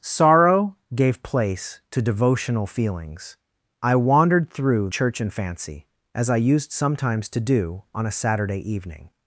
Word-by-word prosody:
Sorrow 175 +5 +5 0.2
gave 130 -1 +1
place 105 -8 -4
to 130 - -1
devotional 120 -1 0
feelings. 90 -8 -7 0.5
I 125 +1 +3
wandered 155 +6 +4
through 120 -8 -1
church 120 +5 -2
in 105 - -3
fancy, 85 -6 -9 0.3
as 120 +2 -2
I 120 - +3
used 140 +6 +1
sometimes 130 -7 -2
to 120 - -4
do 105 -7 -1
on 110 0 -4
a 105 - -4
Saturday 105 -4 -2
evening. 90 -7 -9
120 Hz, 145 wpm, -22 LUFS, 100-135 Hz, 0.5 s, Sorrow